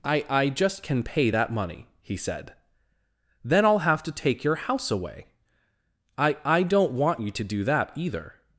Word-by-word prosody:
"I 145 +1 0
I 135 0 +3
just 195 +7 -1
can 130 -6 -1
pay 120 0 +1
that 110 +1 +1
money," 100 -6 -6
he - - -8
said. - - -7 0.9
"Then 175 - +4
I'll 210 -1 +6
have 155 -3 +2
to 160 - -6
take 135 -3 -2
your 155 +2 +2
house 255 +8 -3
away." 95 -5 -6 0.9
"I 150 +1 +2
I 160 +5 +4
don't 190 -3 +3
want 140 +1 0
you 105 -2 -5
to 105 +2 -5
do 100 0 -4
that, 150 +5 +1
either." 170 +3 -6
145 Hz, 180 wpm, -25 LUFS, 115-170 Hz, 0.9 s, I'll